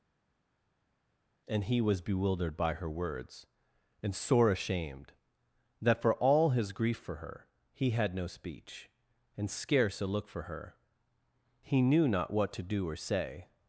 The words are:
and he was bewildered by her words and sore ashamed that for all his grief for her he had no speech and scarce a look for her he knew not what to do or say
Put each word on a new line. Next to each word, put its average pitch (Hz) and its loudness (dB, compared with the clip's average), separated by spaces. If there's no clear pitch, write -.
and 104 -2
he 120 0
was 104 2
bewildered 92 -2
by 80 0
her 82 -6
words 78 -6
and 101 -4
sore 120 4
ashamed 80 -4
that 117 2
for 113 4
all 147 4
his 107 0
grief 113 0
for - -10
her 80 -12
he 131 0
had 107 0
no 90 -2
speech - -14
and 104 -4
scarce 123 0
a 98 -2
look 101 -2
for 80 -8
her 80 -12
he 135 2
knew 143 6
not 95 2
what 101 0
to - -6
do 95 -2
or 80 -4
say 80 -4